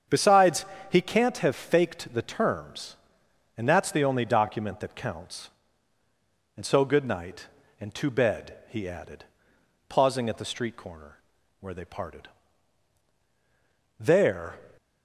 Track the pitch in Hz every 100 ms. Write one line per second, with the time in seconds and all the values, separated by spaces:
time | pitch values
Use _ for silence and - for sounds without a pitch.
0 | _ 139 208 196 185 143 - - - 175
1 | - 214 240 - 160 - - 170 170 -
2 | - 117 - - 214 87 73 - - -
3 | _ _ _ _ _ - 120 180 - 156
4 | 139 127 117 113 107 - 107 92 98 -
5 | 120 82 92 - - _ _ _ _ _
6 | _ _ _ _ _ - - 143 135 147
7 | 131 92 87 - - _ _ _ 107 -
8 | 147 120 117 80 - - - 113 90 87
9 | 80 73 - _ _ _ _ _ _ -
10 | 135 127 117 107 101 - 120 - 95 82
11 | 76 - _ _ _ _ 98 90 87 -
12 | 87 73 - _ _ _ _ _ _ _
13 | _ _ _ _ _ _ _ _ _ _
14 | 113 180 156 90 82 - - _ _ _